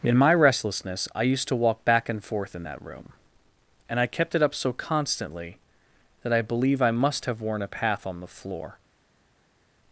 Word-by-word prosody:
In 120 Hz, +1 st, +4 dB
my 140 Hz, +5 st, +8 dB
restlessness 105 Hz, -, +3 dB
I -, -, -3 dB
used 130 Hz, +2 st, +1 dB
to 130 Hz, -, +1 dB
walk 115 Hz, -2 st, +1 dB
back 115 Hz, 0 st, +4 dB
and 110 Hz, -3 st, -4 dB
forth 100 Hz, -4 st, -6 dB
in 85 Hz, -, -10 dB
that 75 Hz, -3 st, -11 dB
room, -, -, -15 dB, 0.8 s
and 115 Hz, -, -2 dB
I 125 Hz, -, +4 dB
kept 165 Hz, +6 st, -3 dB
it 165 Hz, -, +3 dB
up 145 Hz, -1 st, +3 dB
so 130 Hz, -3 st, -1 dB
constantly 120 Hz, -, -4 dB, 0.7 s
that 120 Hz, -, -2 dB
I 115 Hz, 0 st, +4 dB
believe 130 Hz, +4 st, +1 dB
I 120 Hz, -, +5 dB
must 135 Hz, +5 st, 0 dB
have 120 Hz, -3 st, -4 dB
worn 110 Hz, -1 st, -3 dB
a -, -, -4 dB
path 110 Hz, 0 st, -2 dB
on 90 Hz, -2 st, -8 dB
the 90 Hz, -, -12 dB
floor. -, -, -11 dB
115 Hz, 195 wpm, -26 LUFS, 105-130 Hz, 0.8 s, my